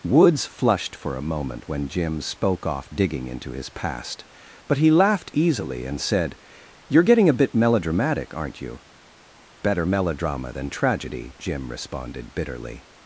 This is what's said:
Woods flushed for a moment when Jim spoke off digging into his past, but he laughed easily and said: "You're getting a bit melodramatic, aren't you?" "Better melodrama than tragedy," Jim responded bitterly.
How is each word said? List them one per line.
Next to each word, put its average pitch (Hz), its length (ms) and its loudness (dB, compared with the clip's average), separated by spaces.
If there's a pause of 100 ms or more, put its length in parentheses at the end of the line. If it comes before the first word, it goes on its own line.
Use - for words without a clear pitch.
Woods 147 420 6
flushed - 500 0
for 71 200 -6
a 65 60 -6
moment 71 460 -4
when 71 200 -2
Jim 80 340 -2
spoke - 440 -2
off 71 280 -4
digging 76 340 -2
into 62 240 -8
his 65 180 -8
past, - 560 -8 (420)
but 139 100 2
he 156 140 4
laughed 190 420 2
easily 104 520 -2
and 69 160 -6
said: 87 340 0 (520)
"You're 151 160 6
getting 220 260 6
a 139 40 4
bit 123 220 2
melodramatic, 110 800 2
aren't 71 280 -8
you?" 62 200 -10 (800)
"Better 87 220 0
melodrama 78 680 -2
than 67 180 -6
tragedy," 65 720 -4
Jim 71 320 -6
responded 62 640 -10
bitterly. 60 520 -8 (180)